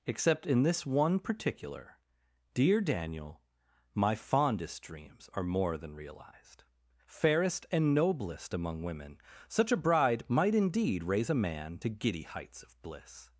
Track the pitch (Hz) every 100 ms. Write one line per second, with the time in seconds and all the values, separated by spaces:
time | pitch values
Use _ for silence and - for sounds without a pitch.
0 | - 113 165 156 - 123 147 175 139 135
1 | 156 190 - 220 143 - 73 69 65 -
2 | _ _ _ _ _ - 151 214 180 98
3 | 82 78 76 78 _ _ _ _ _ 104
4 | 101 110 - 135 147 101 82 - - 78
5 | 76 73 - - 90 92 90 80 80 76
6 | 73 76 - - - - _ _ _ _
7 | _ - 160 156 180 - - 165 151 143
8 | 175 156 95 80 - 90 85 80 85 78
9 | 73 73 - - - - 220 226 160 165
10 | 131 117 - 127 196 220 190 214 196 92
11 | 82 101 113 143 92 78 78 87 117 104
12 | 120 87 76 82 71 - - _ 82 71
13 | - - -